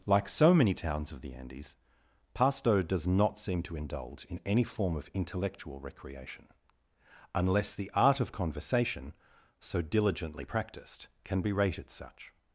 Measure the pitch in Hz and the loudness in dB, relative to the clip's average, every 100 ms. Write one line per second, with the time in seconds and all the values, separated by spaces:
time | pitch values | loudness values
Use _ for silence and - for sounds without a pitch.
0 | - 101 - - 156 180 113 - 80 76 | 4 2 4 6 8 8 6 2 -2 -2
1 | 76 67 67 64 64 65 73 - _ _ | -4 -8 -10 -10 -12 -12 -12 -14 _ _
2 | _ _ _ - 131 - 123 101 87 92 | _ _ _ 0 2 2 4 4 4 0
3 | 87 95 104 - - 90 80 80 73 73 | 2 4 2 0 -4 -4 -4 -6 -6 -6
4 | 62 71 - 90 - 107 120 - 92 78 | -8 -14 -10 -8 0 0 0 -2 -2 -2
5 | - 98 90 92 98 - 78 69 67 - | -4 -6 -4 -2 -4 -6 -12 -10 -12 -12
6 | 69 69 65 - - _ _ _ _ _ | -14 -12 -14 -18 -20 _ _ _ _ _
7 | _ - - 92 92 98 98 - 95 98 | _ -20 -6 0 4 2 2 -4 -4 2
8 | 127 135 - - 87 78 - 123 120 - | 4 2 -2 -2 -4 -4 -2 0 0 -6
9 | 69 - _ _ _ _ - 92 78 107 | -12 -16 _ _ _ _ -4 -4 0 2
10 | 104 80 80 76 67 113 107 - - - | 2 0 -6 -8 -4 -4 -4 -12 -14 -14
11 | - _ - 95 98 98 101 85 78 - | -14 _ -4 -2 0 2 0 0 -10 -12
12 | 64 _ - _ _ | -12 _ -20 _ _